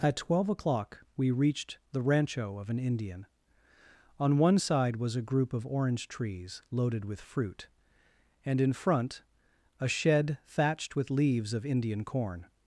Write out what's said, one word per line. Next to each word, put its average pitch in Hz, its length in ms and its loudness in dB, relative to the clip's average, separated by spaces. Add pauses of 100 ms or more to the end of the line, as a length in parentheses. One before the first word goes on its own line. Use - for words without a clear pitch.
At 135 120 2
twelve 190 340 0
o'clock 135 560 -2 (100)
we 131 140 2
reached 139 480 0 (140)
the 131 100 -4
rancho 123 560 0
of 101 140 -8
an 117 80 -2
Indian 110 480 -4 (920)
On 143 200 4
one 175 180 6
side 131 400 0
was 113 180 -4
a 127 60 -2
group 127 320 0
of 117 140 -4
orange 131 420 -2
trees 92 640 -8
loaded 120 340 0
with 101 160 -8
fruit, - 480 -6 (760)
and 135 160 2
in 135 100 4
front 127 500 0 (560)
a 131 100 -2
shed 151 580 2
thatched - 500 -2
with 139 160 -2
leaves 131 420 2
of 117 140 -4
Indian 113 380 0
corn. 95 420 -4 (200)